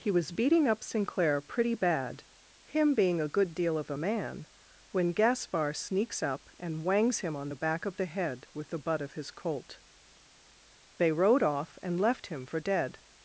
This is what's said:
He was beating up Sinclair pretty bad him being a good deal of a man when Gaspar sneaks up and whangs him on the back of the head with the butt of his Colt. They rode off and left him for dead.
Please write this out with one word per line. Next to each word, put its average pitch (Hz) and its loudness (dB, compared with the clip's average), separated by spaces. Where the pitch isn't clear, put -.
He - 0
was 175 2
beating 285 4
up 220 0
Sinclair 170 0
pretty 233 0
bad 139 0
him 302 4
being 180 4
a 151 0
good 180 0
deal 170 0
of 147 -4
a 143 -4
man 156 -4
when 175 2
Gaspar 175 0
sneaks - -4
up 139 -4
and 160 -6
whangs 208 2
him 160 -4
on 143 -6
the 143 -6
back 160 -2
of 185 -6
the 190 -2
head 156 -4
with 151 -8
the 165 -6
butt 156 -2
of 143 -8
his 147 -8
Colt. - -8
They 165 2
rode 208 4
off 147 -2
and 175 -2
left 226 0
him 135 -8
for 160 -6
dead. 165 -2